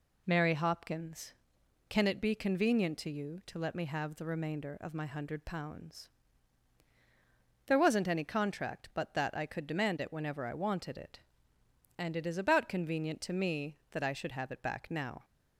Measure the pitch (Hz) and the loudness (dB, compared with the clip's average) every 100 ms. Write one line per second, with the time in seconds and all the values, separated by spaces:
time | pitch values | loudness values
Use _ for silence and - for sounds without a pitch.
0 | _ _ - 175 170 151 165 170 - 160 | _ _ 2 4 6 4 2 0 -4 -6
1 | 165 160 - - _ _ _ _ _ 220 | -6 -12 -16 -18 _ _ _ _ _ 4
2 | 202 - 214 214 202 185 220 233 175 156 | 4 4 0 2 0 4 4 6 4 0
3 | 160 147 143 170 - 170 160 165 160 156 | -6 -6 -6 -8 -10 -4 -4 -2 -4 -2
4 | 151 156 160 165 156 151 143 147 160 156 | -4 -4 -4 -2 -2 -2 -6 -8 -8 -6
5 | 156 147 147 151 - 165 151 - 165 - | -6 -6 -6 -6 -6 -6 -6 -10 -14 -16
6 | - _ _ _ _ _ _ _ _ _ | -20 _ _ _ _ _ _ _ _ _
7 | _ _ _ _ _ _ - 269 339 214 | _ _ _ _ _ _ 4 6 8 6
8 | 180 165 151 220 208 - 123 - - - | 2 0 0 0 0 0 -6 -6 -6 -4
9 | 151 - 139 - 156 - 147 165 214 170 | -2 0 0 -2 -4 -6 -2 0 0 0
10 | 135 156 151 143 120 143 208 185 - - | -4 -4 -4 -2 -4 -2 -2 -2 -4 -10
11 | - - _ _ _ _ _ _ _ - | -12 -18 _ _ _ _ _ _ _ -6
12 | 170 160 165 165 196 320 - 185 165 160 | -4 -2 -2 0 6 4 4 -2 0 0
13 | 156 156 - 180 185 151 147 - _ 160 | -2 -4 -2 0 0 0 -4 -10 _ -4
14 | 139 139 160 131 131 - 127 - - 160 | -2 -2 -6 -6 -8 -4 -4 -4 -4 -4
15 | 131 - _ _ _ | -4 -8 _ _ _